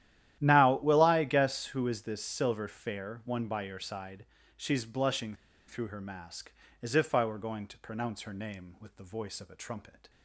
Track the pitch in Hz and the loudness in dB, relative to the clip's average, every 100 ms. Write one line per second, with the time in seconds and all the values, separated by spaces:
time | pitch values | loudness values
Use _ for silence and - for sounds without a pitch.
0 | _ _ _ _ 147 147 131 135 143 151 | _ _ _ _ 6 10 8 6 4 8
1 | 165 165 139 143 135 - - 135 123 110 | 8 6 4 4 4 0 -6 -2 -2 -2
2 | 113 107 - - 131 107 104 - - 101 | -6 -8 -8 -2 0 0 -6 -8 -8 -8
3 | 98 117 120 120 113 107 98 95 - 98 | -8 -10 -6 -4 -4 -6 -6 -10 -10 -10
4 | 95 95 - _ _ _ - 139 113 127 | -10 -16 -20 _ _ _ -2 -2 -2 -2
5 | 135 - 113 104 _ _ _ - 110 104 | -2 -2 -8 -12 _ _ _ -8 -8 -8
6 | 98 92 85 - - _ - _ 120 135 | -10 -12 -14 -16 -18 _ -20 _ 0 0
7 | 156 131 113 107 110 110 101 - - 110 | 2 0 0 -2 -6 -8 -10 -14 -12 -6
8 | 120 104 110 98 107 98 90 87 101 - | -6 -6 -10 -10 -10 -10 -16 -18 -20 -18
9 | 90 110 101 - 95 - - 110 - _ | -10 -8 -8 -10 -16 -16 -10 -10 -12 _
10 | - _ | -20 _